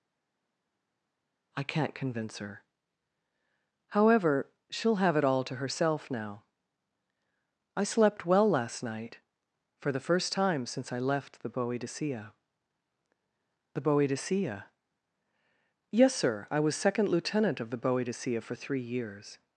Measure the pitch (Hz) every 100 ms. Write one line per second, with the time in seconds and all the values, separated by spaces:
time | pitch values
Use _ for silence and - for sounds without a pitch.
0 | _ _ _ _ _ _ _ _ _ _
1 | _ _ _ _ _ - 139 165 139 -
2 | 135 113 110 - 101 101 _ _ _ _
3 | _ _ _ _ _ _ _ _ _ 208
4 | 220 233 170 139 - _ _ - 226 208
5 | 190 151 139 131 127 127 135 - 165 151
6 | - 120 107 104 _ _ _ _ _ _
7 | _ _ _ _ _ _ _ - 202 -
8 | 214 208 170 185 214 147 117 - 120 110
9 | 117 - _ _ _ _ _ _ 147 131
10 | - 175 - - 196 151 120 - 127 123
11 | 131 139 - - 120 131 120 123 123 -
12 | 151 120 107 _ _ _ _ _ _ _
13 | _ _ _ _ _ _ _ 156 143 147
14 | 139 135 - 190 170 101 - _ _ _
15 | _ _ _ _ _ _ _ _ _ 208
16 | 262 - 139 107 101 151 151 - 196 196
17 | 202 170 - 214 214 127 113 120 131 127
18 | 120 120 - 117 - 120 - 139 117 123
19 | 113 101 110 - _